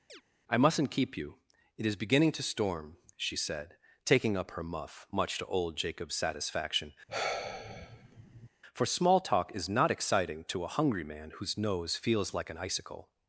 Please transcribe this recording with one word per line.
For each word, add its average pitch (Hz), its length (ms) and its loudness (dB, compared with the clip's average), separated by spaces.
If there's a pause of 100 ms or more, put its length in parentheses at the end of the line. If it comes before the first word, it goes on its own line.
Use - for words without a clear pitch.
(480)
"I 113 100 2
mustn't 147 340 4
keep - 240 0
you 76 220 -8 (380)
it 107 100 -4
is 107 100 0
beginning 131 340 6
to 139 120 -6
storm," 87 560 -2 (180)
she - 200 -4
said, 78 420 -6 (260)
taking 117 320 4
up 92 160 -2
her 87 100 -6
muff, 82 480 -8
much 95 300 0
to - 80 -6
old 87 280 0
Jacob's 82 380 -6
satisfaction, 76 800 -4 (1800)
for 123 100 0
small 180 360 6
talk 95 340 2
is 90 160 -4
not 123 200 4
exciting 87 540 2
to 87 200 -4
a 82 100 -8
hungry 117 300 2
man 76 320 -10
whose - 200 -6
nose 95 400 0
feels 110 380 0
like 85 160 -4
an 82 80 -8
icicle. - 500 -6 (200)